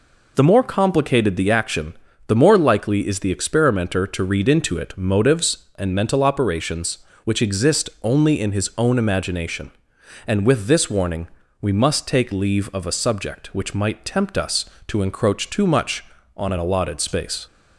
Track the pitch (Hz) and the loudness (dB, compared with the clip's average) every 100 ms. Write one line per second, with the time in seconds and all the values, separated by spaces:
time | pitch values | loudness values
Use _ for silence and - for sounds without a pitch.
0 | _ _ _ - 143 233 254 - 190 170 | _ _ _ 2 6 6 4 0 2 2
1 | 143 127 104 90 98 113 - - 78 - | 2 2 2 0 0 0 0 -6 -6 -14
2 | - _ - 107 165 214 143 104 - 101 | -20 _ -2 4 6 6 6 2 2 0
3 | - 98 98 87 - 156 151 95 87 92 | 0 -2 -2 -2 -2 2 2 2 -2 -2
4 | 95 - 92 98 101 160 - 82 71 - | -2 -4 -2 2 2 2 0 -6 -6 -6
5 | 92 98 117 160 - - _ - 98 95 | 0 2 4 2 -2 -6 _ -6 -4 -2
6 | 110 139 135 139 117 82 - 85 85 - | 0 0 0 0 -2 -2 -4 -6 -6 -10
7 | - _ - 110 110 98 139 147 - _ | -16 _ -4 -2 0 2 2 0 -6 _
8 | 107 139 151 143 107 101 - - 120 123 | 0 2 4 2 0 -2 -4 0 2 2
9 | 107 95 95 87 82 - 73 _ _ _ | 0 0 -2 -6 -6 -10 -14 _ _ _
10 | - - - 104 101 131 98 165 - 104 | -20 -14 -4 0 2 2 2 0 2 -2
11 | 90 82 82 - _ _ 107 98 135 147 | -2 -4 -10 -16 _ _ -2 2 2 0
12 | - 135 120 95 101 101 98 95 87 - | -2 -2 0 -2 0 -2 -2 -8 -6 -4
13 | 127 104 76 - - 127 - 101 104 110 | -4 -4 -8 -12 -10 -8 -6 -4 -4 -4
14 | - 190 196 - 73 - - - - 107 | -6 -4 -2 -4 -4 -6 -6 -16 -6 -2
15 | 95 - 107 101 - - 196 139 - - | -2 0 -2 0 -4 0 2 2 -2 -10
16 | - - _ - 98 92 87 95 87 78 | -12 -20 _ -8 -4 -2 0 0 -2 -4
17 | - 90 - - - _ _ | -4 -4 -6 -10 -12 _ _